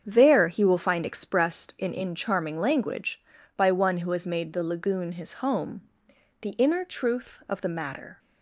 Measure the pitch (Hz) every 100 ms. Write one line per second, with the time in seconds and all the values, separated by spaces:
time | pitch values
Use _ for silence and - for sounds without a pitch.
0 | 214 220 277 269 170 - 202 175 - 175
1 | 165 - - 180 170 - - - 185 -
2 | 185 170 - 190 156 156 208 302 147 -
3 | - - _ - _ - 190 185 190 175
4 | 175 175 175 170 165 170 165 170 196 190
5 | 175 175 160 - 262 247 - - _ _
6 | _ _ _ _ 208 208 269 349 359 -
7 | 240 247 - - - 196 180 165 143 131
8 | - - _ _